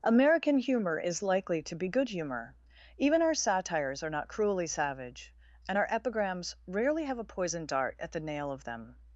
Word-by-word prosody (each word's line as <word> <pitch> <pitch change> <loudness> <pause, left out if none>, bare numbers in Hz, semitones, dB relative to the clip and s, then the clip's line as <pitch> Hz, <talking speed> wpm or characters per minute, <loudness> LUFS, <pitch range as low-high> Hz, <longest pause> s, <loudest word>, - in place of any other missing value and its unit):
American 290 +5 +6
humor 235 - +1
is 175 -2 -2
likely 185 -4 +1
to 160 +4 -9
be 185 +2 -3
good 260 +8 +1
humor; 140 - -6 0.4
even 305 +4 +5
our 320 -1 +4
satires 160 - +1
are 160 - -3
not 150 -1 -4
cruelly 205 -5 0
savage, 130 - -4 0.3
and - - 0
our 205 - +4
epigrams 215 -6 -2
rarely 275 - +1
have 265 -3 -4
a 225 - -6
poisoned 170 -6 -4
dart 135 -2 -1
at 165 - -9
the 165 - -4
nail 145 -2 -5
of 135 0 -9
them. 115 - -11
180 Hz, 185 wpm, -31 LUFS, 150-230 Hz, 0.4 s, American